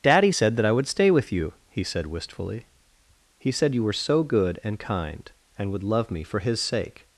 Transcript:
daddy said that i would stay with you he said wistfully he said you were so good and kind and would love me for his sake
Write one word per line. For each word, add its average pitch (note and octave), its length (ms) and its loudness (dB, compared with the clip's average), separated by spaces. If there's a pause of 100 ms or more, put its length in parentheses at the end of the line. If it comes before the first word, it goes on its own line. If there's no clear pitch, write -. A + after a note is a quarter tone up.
daddy F#3 280 6
said A#2 280 2
that A2+ 80 2
i G#2+ 60 4
would B2+ 160 0
stay G3 240 2
with D3+ 200 2
you E2 220 -2 (160)
he G2 140 -4
said E2+ 240 -4
wistfully F#2 600 -10 (720)
he C3+ 140 -2
said C#3 240 0
you A#2+ 80 0
were G#2 100 0
so D#3 300 0
good G2 400 0
and G#2+ 160 -6
kind D#2+ 520 -6 (260)
and G2+ 140 -6
would F#2+ 120 -6
love A2 260 -2
me E2 140 -6
for - 160 -6
his A2 220 -4
sake - 460 -8 (100)